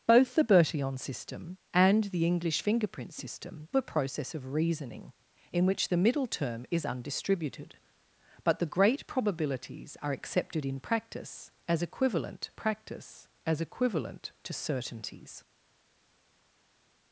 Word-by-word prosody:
Both 245 Hz, +3 st, +8 dB
the 315 Hz, -, +7 dB
Bertillon 155 Hz, -, +5 dB
system 165 Hz, +7 st, -8 dB, 0.2 s
and 190 Hz, +4 st, +7 dB
the 180 Hz, -4 st, 0 dB
English 170 Hz, -2 st, +2 dB
fingerprint 210 Hz, -5 st, -1 dB
system 150 Hz, +3 st, -9 dB
a 270 Hz, -, +6 dB
process 145 Hz, -, -2 dB
of 135 Hz, -3 st, -7 dB
reasoning 155 Hz, -5 st, -2 dB, 0.4 s
in 175 Hz, +1 st, +3 dB
which 190 Hz, +1 st, +2 dB
the 175 Hz, -, +2 dB
middle 250 Hz, +9 st, +4 dB
term 125 Hz, -, -3 dB
is 170 Hz, -1 st, 0 dB
undistributed. 145 Hz, +5 st, -3 dB, 0.7 s
But -, -, +3 dB
the 175 Hz, -, +2 dB
great 200 Hz, -, +3 dB
probabilities 155 Hz, -, -3 dB
are 145 Hz, -1 st, -1 dB
accepted 155 Hz, +2 st, -2 dB
in 135 Hz, 0 st, -3 dB
practice 225 Hz, -, -4 dB, 0.2 s
as 170 Hz, 0 st, +2 dB
equivalent 200 Hz, +1 st, -1 dB
practice 220 Hz, -1 st, -6 dB, 0.2 s
as 160 Hz, 0 st, +1 dB
equivalent 170 Hz, -, -2 dB
to -, -, -7 dB
certainties." 120 Hz, -4 st, -5 dB
170 Hz, 125 wpm, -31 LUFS, 145-205 Hz, 0.7 s, Both